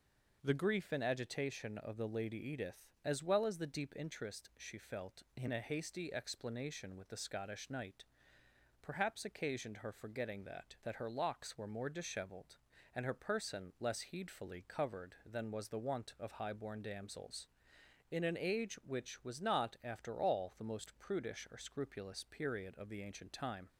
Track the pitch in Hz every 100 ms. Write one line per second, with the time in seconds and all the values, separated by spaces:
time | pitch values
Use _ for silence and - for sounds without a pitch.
0 | _ _ _ _ 135 139 208 214 - 147
1 | 120 131 120 - 139 - 113 107 110 110
2 | 110 110 113 107 123 147 92 - - _
3 | - 139 160 202 220 170 156 151 139 -
4 | 156 - 107 - - - - 107 - 107
5 | 92 - - - 127 117 113 151 160 180
6 | 165 - - - 120 117 143 - 98 95
7 | 95 110 - 101 98 104 - 131 98 -
8 | - - - - - - - _ - 147
9 | 208 - 202 - 156 127 117 104 110 -
10 | 110 120 117 101 95 92 - - 117 110
11 | 117 120 165 - - - 104 110 135 160
12 | 170 - 95 95 - - _ - - 123
13 | 127 - - 214 - 101 92 - 117 110
14 | - 175 180 - 95 90 - - 139 98
15 | 90 - - 113 113 107 107 110 123 131
16 | 113 - 110 - 107 104 110 107 104 101
17 | 101 - - - - _ - - - -
18 | _ 165 170 170 170 214 226 - 131 127
19 | - - 127 123 214 170 117 - 120 113
20 | - - 190 110 92 - 110 107 - -
21 | - - 113 107 - - - - 135 -
22 | 98 92 - - 151 113 95 - 104 107
23 | 101 - 98 - 135 98 92